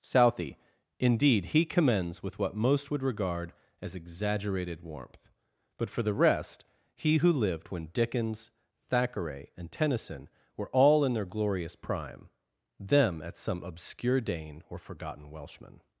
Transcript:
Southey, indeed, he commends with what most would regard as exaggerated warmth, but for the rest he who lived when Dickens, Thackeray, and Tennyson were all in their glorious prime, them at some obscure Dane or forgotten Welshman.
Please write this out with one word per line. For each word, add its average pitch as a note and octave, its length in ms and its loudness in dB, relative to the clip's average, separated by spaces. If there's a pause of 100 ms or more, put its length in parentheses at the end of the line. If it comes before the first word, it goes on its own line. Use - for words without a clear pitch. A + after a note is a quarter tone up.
Southey, A#2 560 2 (420)
indeed, A#2+ 480 4
he D#3+ 180 2
commends G#2 580 2
with F#2+ 160 -6
what G2 160 -2
most B2+ 340 2
would C#3+ 140 -2
regard F#2 500 -2 (280)
as E2+ 140 -6
exaggerated F#2 840 -4
warmth, D2+ 480 -12 (480)
but A2+ 120 -2
for - 120 -4
the G#2+ 120 0
rest G#2+ 520 0 (300)
he D#3 220 2
who E3+ 140 6
lived G2+ 380 0
when E2 180 -6
Dickens, A2+ 640 -2 (360)
Thackeray, F2 680 -2
and F2 160 -10
Tennyson A2 560 -2 (300)
were G2+ 120 -6
all C#3+ 360 6
in B2+ 80 2
their G#2+ 120 0
glorious G2 500 -2
prime, D#2+ 540 -6 (500)
them G2 420 2
at E2+ 160 -8
some F2+ 260 -4
obscure A#2+ 580 -2
Dane D#2+ 480 -6
or F2 100 -10
forgotten D2+ 500 -10
Welshman. C#2+ 520 -14 (180)